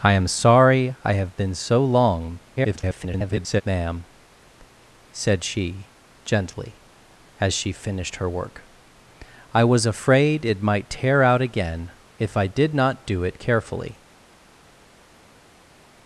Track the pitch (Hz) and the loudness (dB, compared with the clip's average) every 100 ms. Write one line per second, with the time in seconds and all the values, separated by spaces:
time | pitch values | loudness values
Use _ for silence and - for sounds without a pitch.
0 | 104 98 90 - 117 120 131 131 127 127 | 4 2 2 2 6 8 6 4 0 -4
1 | 110 98 95 - 95 90 - 120 135 123 | -2 -2 -2 -4 -4 -4 0 2 4 2
2 | 120 85 82 90 - - 127 - 92 - | 2 0 -6 -12 -10 -4 -2 -2 -6 -6
3 | 90 92 98 101 90 104 98 92 85 85 | -6 -4 -4 -4 -2 -2 0 -2 -2 -6
4 | 87 - _ _ - _ - _ - - | -12 -20 _ _ -20 _ -20 _ -20 -20
5 | - - - 95 - - 90 95 - _ | -20 -6 -2 -2 -2 -6 -6 -8 -16 _
6 | _ _ - 107 90 - 117 - - _ | _ _ -2 -2 -2 -10 -14 -18 -20 _
7 | _ - - - 98 - 98 87 - 95 | _ -20 -20 -4 -2 -2 -6 -6 -8 -6
8 | 85 - 92 87 - - - - _ - | -8 -6 -6 -6 -8 -14 -20 -20 _ -20
9 | - - - - - 113 120 123 113 - | -20 -20 -20 -20 -2 2 4 4 2 -2
10 | - 131 147 156 117 98 104 104 - - | 4 4 4 0 -2 -2 0 -2 -4 -4
11 | 131 139 127 123 127 113 87 82 87 - | 0 4 4 4 0 -4 -4 -6 -10 -16
12 | - - 107 110 98 131 156 147 131 127 | -20 -6 -4 0 -2 0 0 2 0 -2
13 | - 95 90 - - 113 - 85 82 - | -4 -2 -2 -4 0 0 -2 -10 -10 -16
14 | _ _ _ _ _ _ - - - _ | _ _ _ _ _ _ -20 -20 -20 _
15 | _ - - - _ _ _ _ _ _ | _ -20 -20 -20 _ _ _ _ _ _